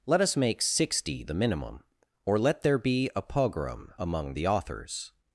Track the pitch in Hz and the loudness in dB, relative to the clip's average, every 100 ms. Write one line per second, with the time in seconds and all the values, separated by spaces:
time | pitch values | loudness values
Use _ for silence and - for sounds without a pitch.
0 | - 175 196 143 123 110 - - 160 - | 2 2 4 2 0 2 0 0 0 0
1 | - - - 82 117 80 69 60 _ _ | -4 -8 -4 0 0 0 -4 -12 _ _
2 | _ _ - 107 127 160 147 139 131 127 | _ _ 0 2 2 2 2 2 2 0
3 | 131 98 - 139 127 82 67 58 - - | 0 -4 -4 0 0 0 -6 -8 -14 -6
4 | 87 82 69 69 85 101 - 55 - - | -4 -2 -4 -2 0 0 -2 -10 -10 -12
5 | - _ _ | -12 _ _